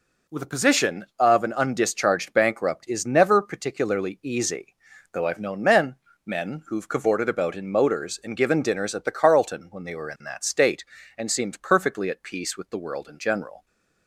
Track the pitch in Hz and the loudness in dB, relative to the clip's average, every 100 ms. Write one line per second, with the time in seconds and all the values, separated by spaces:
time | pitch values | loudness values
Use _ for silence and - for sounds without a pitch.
0 | _ _ _ 151 135 139 226 277 107 87 | _ _ _ -10 -8 2 2 4 0 -2
1 | - - 120 117 113 113 135 117 110 - | -14 2 6 6 4 0 0 2 0 2
2 | 107 95 - 117 110 110 92 80 - 113 | 2 2 2 2 2 2 -4 -4 -6 -6
3 | 117 139 190 208 202 - 135 - 117 101 | 0 4 4 4 0 -8 -8 -4 -2 -2
4 | 95 101 139 120 98 80 - _ _ - | -2 -8 -6 -4 -2 -6 -10 _ _ -20
5 | _ 90 85 87 101 98 139 220 139 135 | _ -2 -2 -2 -6 -2 2 4 2 -8
6 | _ _ - 90 87 151 - 110 - 135 | _ _ -8 -6 -6 -10 -8 -8 -4 -2
7 | 113 104 117 98 85 95 95 104 139 87 | 0 2 0 -2 -2 -4 -2 2 2 0
8 | 78 - 113 113 127 156 123 95 101 101 | -6 -10 -10 -2 2 2 0 -2 -4 -4
9 | - - 160 156 - 80 87 95 87 82 | -8 2 6 6 2 -8 -14 -14 -10 -10
10 | 76 71 73 - - - 135 80 - - | -10 -12 -14 -8 -4 2 2 2 -12 -20
11 | - - 113 - 107 - - 190 170 - | -20 -10 -6 -4 -4 -8 0 2 2 -4
12 | 95 - - 92 87 - - 101 85 69 | -6 -6 -10 -8 -8 -10 -10 -10 -8 -10
13 | - 73 110 107 67 - _ _ _ _ | -10 -6 -2 -2 -4 -16 _ _ _ _